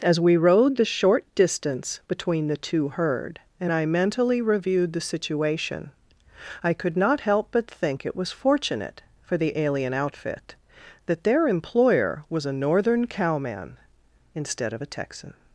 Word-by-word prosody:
As 170 -1 +4
we 175 0 +6
rode 195 +11 +6
the 230 - +5
short 195 -2 +3
distance 150 -8 0
between 175 -4 -2
the 150 -1 -1
two 155 -3 -2
herd 145 -5 -3 0.2
and 175 -2 -2
I 160 -1 +1
mentally 210 +9 +1
reviewed 185 -6 +1
the 170 - -3
situation, 155 -1 -3 0.7
I 170 -1 +2
could 175 +1 -4
not 270 +11 +3
help 205 0 +1
but 235 -2 0
think 140 -6 -4
it - - -5
was 185 -1 -4
fortunate 275 +1 -1 0.2
for 175 - -2
the 155 -2 -1
alien 140 -4 -1
outfit 140 +1 -5 0.5
that 170 -1 -2
their 290 +9 +4
employer 225 -3 +2
was 160 -3 -3
a 140 - -3
Northern 200 - +2
cowman 155 - -4 0.6
instead 130 -7 -4
of 115 +5 -8
a - - -6
Texan. - - -11
170 Hz, 155 wpm, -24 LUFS, 150-205 Hz, 0.7 s, we